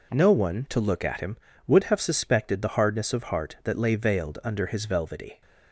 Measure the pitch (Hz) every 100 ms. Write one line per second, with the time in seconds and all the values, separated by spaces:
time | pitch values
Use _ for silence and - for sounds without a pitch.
0 | _ 127 190 170 92 98 139 123 104 90
1 | 76 - 87 107 _ _ - 165 - 208
2 | - 156 - 113 - 98 107 - 107 107
3 | 107 120 - 87 78 - - 98 117 110
4 | 110 95 78 - 113 104 95 107 107 90
5 | 80 - - - _ _ _